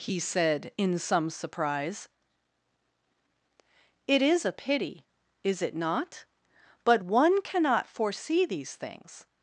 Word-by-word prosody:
he 190 -4 -4
said, 160 -3 0
in 185 -4 +1
some 165 -1 0
surprise. 155 +1 -5 2.0
"It 275 0 +5
is 330 +5 +4
a - - +1
pity, 280 +1 -3 0.4
is 195 -2 -1
it - - -3
not, 165 - -3 0.6
but 235 -4 +5
one 260 - +4
cannot 315 - +1
foresee 225 - 0
these - - -7
things. - - -14
200 Hz, 115 wpm, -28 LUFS, -, 2.0 s, It